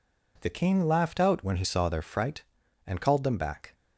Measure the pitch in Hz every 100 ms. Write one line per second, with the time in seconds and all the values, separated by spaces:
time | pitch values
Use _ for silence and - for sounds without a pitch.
0 | _ _ _ _ - - 180 190 160 165
1 | 165 - 185 190 95 92 95 92 87 82
2 | - - 120 156 _ _ _ _ - 92
3 | - 143 135 117 76 76 - _ _